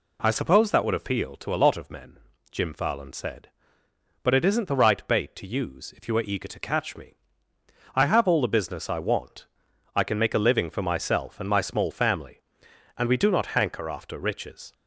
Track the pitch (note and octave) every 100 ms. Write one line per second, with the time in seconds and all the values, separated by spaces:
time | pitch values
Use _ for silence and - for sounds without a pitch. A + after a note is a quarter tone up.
0 | _ _ A2 A2 - G3 A3 C3 G#2+ F2+
1 | - B2 C#2+ C#2 - F#2 C#3 F#2 - -
2 | C3 - _ _ _ - F2 D2+ E2 C#2+
3 | C#2 - D#2 A#1+ - _ _ _ _ _
4 | _ _ - C3 E3+ G#3+ G3 C3+ A2+ G#2
5 | - A2+ C#2+ - F#2 B2 F#2+ C2 - -
6 | - A2+ G#2+ G2+ F#2+ - - D#3 - -
7 | B1+ _ _ _ _ _ _ _ - -
8 | D3 A3 G3 E3 B2 A2 F#2 E2+ - E2
9 | F2 A2+ B1 - - _ _ _ _ G2+
10 | G2 G#2+ A2+ A2+ A2 A#2+ F2 - F2+ E2+
11 | - E2 C2+ - G2 G2+ - A2+ F2+ -
12 | A#2 F#2 C#2 - _ _ - - _ -
13 | A#2+ B2 G#3 E3 - B2 G2 - D#2+ D2
14 | - D2+ G2 G2+ - - - _